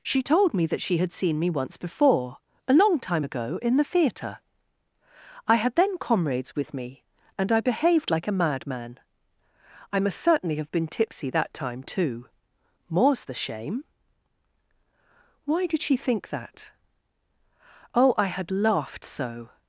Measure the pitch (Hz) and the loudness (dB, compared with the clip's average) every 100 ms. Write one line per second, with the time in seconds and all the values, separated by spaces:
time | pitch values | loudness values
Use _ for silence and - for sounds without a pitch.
0 | - 269 - 330 392 185 165 151 - 170 | -2 -2 2 2 4 2 0 -2 0 0
1 | 185 - 180 151 175 156 131 - 170 - | 0 0 0 2 0 -2 -4 -8 -10 2
2 | 294 160 123 - _ _ - 277 415 330 | 4 4 -2 -12 _ _ 4 4 6 2
3 | - 165 139 127 117 165 240 262 294 349 | 0 -2 -2 -4 -4 -2 2 2 2 2
4 | 294 - 110 98 _ _ _ _ _ _ | 2 0 -8 -8 _ _ _ _ _ _
5 | _ - - - - 226 233 339 403 381 | _ -20 -20 -10 0 2 2 2 2 0
6 | - 214 156 127 131 - 139 131 123 135 | 0 2 2 0 -2 -6 -4 -6 -8 -12
7 | _ _ _ - 196 226 233 226 339 339 | _ _ _ -4 0 2 2 2 2 2
8 | - 165 208 190 165 135 - 127 120 127 | 2 -2 0 0 0 0 -4 -6 -8 -14
9 | _ _ _ _ _ _ _ - - 196 | _ _ _ _ _ _ _ -20 -6 -2
10 | 196 - - 330 170 151 151 170 160 - | -2 0 2 2 2 -2 -2 -2 -2 -2
11 | - - 135 160 - - 135 123 - - | -2 -2 -4 -2 -4 -6 -6 -6 -6 -2
12 | 160 117 123 _ _ _ _ _ _ 170 | -2 -4 -12 _ _ _ _ _ _ 2
13 | 269 269 - 127 - 110 120 226 - _ | 2 2 -6 -8 -6 -6 -6 -8 -10 _
14 | _ _ _ _ _ _ _ _ _ _ | _ _ _ _ _ _ _ _ _ _
15 | _ _ _ _ - 330 370 302 - 262 | _ _ _ _ -2 0 0 -2 0 0
16 | - 226 - 131 117 - - _ _ _ | 2 -2 -2 -10 -8 -14 -16 _ _ _
17 | _ _ _ _ _ _ - - - 247 | _ _ _ _ _ _ -20 -20 -2 4
18 | 262 - 196 175 175 190 214 185 135 - | 4 4 -2 -4 -4 0 2 0 -2 -10
19 | - - 123 117 117 _ | -10 -6 -6 -8 -14 _